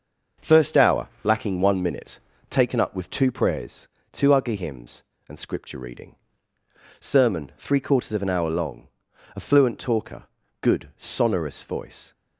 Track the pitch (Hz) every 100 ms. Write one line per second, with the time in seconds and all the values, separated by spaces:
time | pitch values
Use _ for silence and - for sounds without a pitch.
0 | _ _ _ _ - 160 151 147 110 64
1 | 57 _ 104 107 104 92 98 95 90 69
2 | - - _ _ _ 135 127 120 101 95
3 | 87 - 131 - 104 76 60 - - _
4 | _ - 143 139 131 104 85 65 60 -
5 | _ _ _ 73 - 87 - 67 62 60
6 | - _ _ _ _ _ _ _ - _
7 | - 139 123 90 71 - - 143 - 135
8 | - 107 95 90 82 82 78 58 57 _
9 | _ _ - - - 143 127 110 - 113
10 | - 57 - _ _ _ 123 87 73 _
11 | - - 117 92 78 - - 82 55 -
12 | - _ _